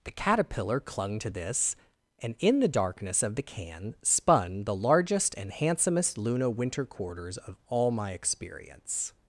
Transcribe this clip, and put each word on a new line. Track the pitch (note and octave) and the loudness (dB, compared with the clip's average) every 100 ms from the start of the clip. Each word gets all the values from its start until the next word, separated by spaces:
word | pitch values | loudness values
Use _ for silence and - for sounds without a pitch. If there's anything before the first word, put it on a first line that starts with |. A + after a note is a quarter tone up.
The | - | -12
caterpillar | - G3 A3+ F3 - F#2+ C3 | -4 2 2 2 -2 0 -2
clung | - - G2+ G#2+ | -2 -4 -2 -2
to | G#2+ | -4
this | F2+ F2 - - - _ _ _ _ | -4 -4 -2 -2 -4 _ _ _ _
and | A#2 A2+ | -8 2
in | F#3+ C#4 | 4 4
the | A#3 | 4
darkness | B2+ F#2 - F#2+ - | 2 0 -2 -2 0
of | G#2+ | 0
the | A2 | -2
can | - - E2 E2 G2 - | -6 -10 -10 -10 -10 -4
spun | C3+ - - D3 F2+ F#2+ | 0 2 6 4 4 -4
the | G2+ | -2
largest | F#2+ A#2 D#3+ F3+ G3 - - | 0 4 4 4 0 0 -4
and | G2 | -10
handsomest | - D3+ E3+ F#3+ F3 F3 - | -2 0 2 2 2 0 -2
Luna | A2 B2 B2+ | -2 0 0
winter | A2+ B2 - | 0 -2 -2
quarters | B2+ - F2+ F2 F2 F#2 | -6 -6 -8 -8 -10 -12
of | - F#2 _ | -14 -16 _
all | A#2+ B2 | 2 2
my | A#2 G2+ | 2 -2
experience. | F#2+ - - F2 - - - - - - _ | -4 -4 -4 -8 -12 -16 -18 -8 -6 -6 _